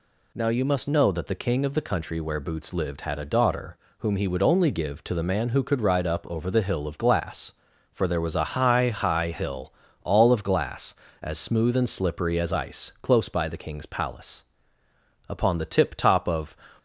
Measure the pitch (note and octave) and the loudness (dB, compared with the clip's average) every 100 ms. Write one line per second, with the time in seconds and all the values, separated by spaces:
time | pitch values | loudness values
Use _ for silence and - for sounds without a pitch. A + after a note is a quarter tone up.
0 | _ _ _ G#2+ A2+ A#2+ C3+ C#3 - D3 | _ _ _ -2 0 0 0 0 0 4
1 | A#2 F2 - A#2 - B2 C#3 C#3+ - F2+ | 4 2 -4 -4 0 0 0 -2 -2 -4
2 | - E2 D#2 D2+ D2 D#2+ - F2 D2 C#2 | -2 -4 -2 -4 -2 -6 -4 -4 -4 -6
3 | - D2 D2 A2+ A2 D#2 - - _ _ | -6 -6 -2 2 2 0 -8 -16 _ _
4 | A2 G2 G2 F2 G#2 F3+ E3+ E2+ D2+ C#2+ | -2 0 0 2 4 4 2 0 -4 -6
5 | - E2+ E2+ G2 A#2 C3 C3 C#3 G#2 F2+ | -4 -2 0 0 0 -2 0 0 2 2
6 | F2 E2+ - E2 F2 G#2+ F#2+ D#2+ D2+ D2 | 0 -2 -4 -6 0 0 0 -2 -4 0
7 | A#2+ F#2+ - - - _ _ _ _ - | 2 2 0 -10 -10 _ _ _ _ -4
8 | F#2 E2+ E2 D#2 D#2+ C3 B2+ B2 B2+ A2 | 0 0 0 -2 -2 2 4 4 2 0
9 | F#2+ E2 E2+ E2 D#2+ C2+ B1+ _ _ _ | 0 0 -2 -4 -6 -6 -12 _ _ _
10 | - G#2 A#2+ A#2 G#2 F2+ C2 - - - | 2 6 6 4 2 0 0 -6 -10 -10
11 | - _ - D#2+ - A2+ A#2 B2 B2 - | -20 _ -6 -4 0 2 2 2 -2 0
12 | F#2 - E2+ E2+ E2+ E2 C2+ - - _ | -2 0 0 0 0 -2 -4 -8 -10 _
13 | - B2 - F2 D#2+ E2 - D2+ - - | 2 2 4 -4 -4 -6 -10 -10 -10 -6
14 | D2 - - - _ _ _ _ _ _ | -6 -6 -12 -12 _ _ _ _ _ _
15 | _ _ - F2 G#2 F2 D#2+ - - - | _ _ -12 0 0 0 0 2 2 2
16 | A#2 F#2 - E2 D#2 - - - | 4 4 2 -2 -4 -14 -20 -20